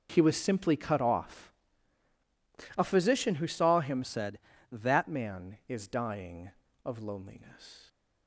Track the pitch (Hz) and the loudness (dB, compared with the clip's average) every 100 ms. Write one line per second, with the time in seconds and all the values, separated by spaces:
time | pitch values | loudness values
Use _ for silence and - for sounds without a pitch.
0 | - - 156 151 - 190 175 147 - 147 | 2 4 4 2 0 0 2 0 0 0
1 | 120 98 - - - _ _ _ _ _ | 2 0 -2 -18 -20 _ _ _ _ _
2 | _ _ _ _ _ - - - 175 190 | _ _ _ _ _ -20 -8 -2 2 4
3 | 180 262 240 156 160 - 165 170 139 131 | 4 2 0 -2 -4 2 4 4 2 -4
4 | 127 117 101 104 _ _ _ 113 120 143 | -4 -6 -6 -8 _ _ _ -4 2 2
5 | 190 147 110 92 90 107 - 123 98 123 | 2 -6 -6 -8 -14 -18 -10 -10 -6 -4
6 | 120 101 90 85 90 _ _ _ - 117 | -4 -6 -10 -12 -16 _ _ _ -10 -8
7 | 107 101 98 107 - - - - - _ | -8 -10 -12 -18 -20 -20 -20 -20 -20 _
8 | _ _ | _ _